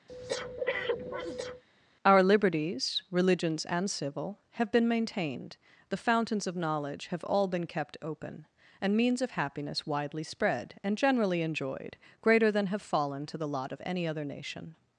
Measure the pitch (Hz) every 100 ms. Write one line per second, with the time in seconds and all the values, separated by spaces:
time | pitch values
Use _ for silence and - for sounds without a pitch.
0 | - 494 508 466 494 - 523 494 - 466
1 | - 508 508 494 494 508 _ _ _ _
2 | 196 196 185 208 196 160 156 233 - -
3 | - 180 185 175 170 156 - 175 196 -
4 | 139 143 165 208 _ - 233 233 233 233
5 | 226 - 156 123 170 - _ _ _ 190
6 | - 233 226 208 190 180 160 156 143 147
7 | - 170 - 202 196 175 170 160 147 -
8 | 156 151 - - 156 _ - - 196 214
9 | 240 247 254 - 143 - 143 151 - 143
10 | 147 156 156 - 208 127 98 - 196 208
11 | 269 254 202 175 160 156 135 - - -
12 | - _ 220 226 220 208 196 202 - 165
13 | 143 139 147 160 151 143 135 147 - 180
14 | 165 156 143 - 147 - 170 160 _